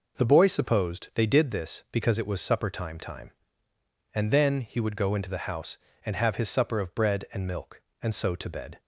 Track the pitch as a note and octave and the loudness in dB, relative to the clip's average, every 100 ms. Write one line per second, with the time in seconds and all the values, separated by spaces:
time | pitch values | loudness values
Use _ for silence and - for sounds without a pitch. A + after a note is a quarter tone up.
0 | _ - A#2 D3 F#3+ - C3 A2 F2+ F2 | _ -2 6 8 8 4 2 2 2 -4
1 | - - A2 C#3 D3 G2+ D#2+ - _ A#2+ | -6 -2 4 4 2 -4 -4 -8 _ -2
2 | A#2 G#2+ G2+ G2 - A#2 G2+ - E2+ D#2+ | 0 0 0 -2 0 0 -2 -6 -8 -8
3 | - C#2 A1+ _ _ _ _ _ _ _ | -10 -12 -14 _ _ _ _ _ _ _
4 | _ A2 G#2+ C#3+ C#3+ C#3 A#2+ A#2+ G#2+ G2+ | _ -4 2 2 2 0 -4 -2 -2 0
5 | G2 G#2 F#2 F#2 - E2+ - - _ _ | 0 0 -2 -6 -6 -6 -8 -10 _ _
6 | - F#2+ A#2 G#2+ A2+ - A#2+ A2 F#2 - | -8 -2 -2 0 0 0 0 -2 -4 0
7 | G#2+ G2+ - - F2+ F2 - - _ _ | 0 0 -4 -6 -4 -6 -8 -20 _ _
8 | A2+ G#2+ G2 F2 - D2+ B1+ D#2 | -2 0 0 -2 -6 -8 -12 -16